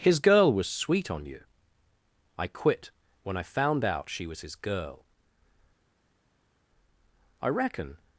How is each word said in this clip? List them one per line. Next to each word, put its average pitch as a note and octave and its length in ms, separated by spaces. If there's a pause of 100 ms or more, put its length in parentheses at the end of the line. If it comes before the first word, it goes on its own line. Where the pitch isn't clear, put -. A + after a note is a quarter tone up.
His F3 180
girl G3 320
was F#2+ 160
sweet - 440
on D2 160
you." C2+ 160 (920)
"I F2+ 120
quit - 420 (320)
when F#2+ 160
I E2+ 60
found C#3 420
out D#2+ 240
she - 160
was E2 160
his D#2 140
girl." E2+ 500 (2250)
"I - 80
reckon C3+ 480 (220)